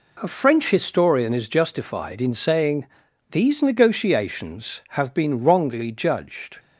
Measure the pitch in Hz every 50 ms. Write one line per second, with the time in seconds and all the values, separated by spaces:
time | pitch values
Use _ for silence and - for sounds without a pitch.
0 | _ _ _ - - 180 - - - 269 311 320 - - 202 180 - - - 180
1 | 175 175 151 127 120 113 120 123 110 - - 156 165 - - - 113 - 110 92
2 | 82 - 90 107 127 127 120 - - - 160 165 156 147 147 147 131 _ _ _
3 | _ _ _ _ _ _ - 156 220 277 294 - 294 269 240 233 240 226 208 -
4 | - 202 156 110 104 90 - - - 82 80 107 113 - - - _ _ - -
5 | 139 131 _ 175 156 151 139 117 117 151 180 190 160 131 117 117 117 117 110 -
6 | - 165 135 98 69 - - - - - - - _ _ _